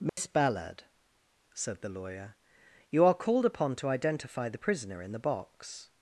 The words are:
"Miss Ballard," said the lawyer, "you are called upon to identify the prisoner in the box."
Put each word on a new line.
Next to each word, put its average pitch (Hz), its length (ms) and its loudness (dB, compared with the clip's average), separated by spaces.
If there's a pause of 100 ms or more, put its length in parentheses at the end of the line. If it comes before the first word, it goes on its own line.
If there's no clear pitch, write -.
"Miss - 220 -2
Ballard," 98 600 0 (680)
said - 300 -6
the 107 60 -6
lawyer, 95 460 -10 (540)
"you 160 160 8
are 180 80 10
called 240 320 2
upon 143 300 0
to 139 140 -4
identify 131 600 -2
the - 160 -10
prisoner 101 400 -2
in 95 80 -10
the 110 80 -6
box." - 720 -6 (120)